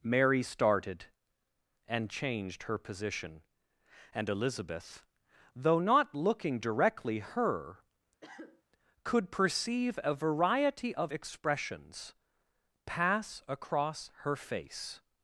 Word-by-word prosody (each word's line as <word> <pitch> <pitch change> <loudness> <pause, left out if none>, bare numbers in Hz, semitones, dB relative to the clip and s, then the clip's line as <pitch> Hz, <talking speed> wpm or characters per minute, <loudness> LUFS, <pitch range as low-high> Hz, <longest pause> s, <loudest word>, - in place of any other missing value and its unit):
Mary 130 +2 +5
started 100 -6 +1 0.8
and 115 -2 -2
changed 100 -7 -4
her 110 - -2
position, 100 -7 -6 0.7
and 105 0 -3
Elizabeth, 100 -6 -4 0.5
though 160 +6 +5
not 235 - +5
looking 170 - +1
directly 115 - +1
her, 235 - -2 1.2
could 235 -7 +1
perceive 235 +6 +1
a 145 - +1
variety 205 - +2
of 170 - -2
expressions 145 - -4 0.7
pass 195 +5 +1
across 145 +2 -2
her 145 0 -1
face. - - -7
145 Hz, 90 wpm, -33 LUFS, -, 1.2 s, Mary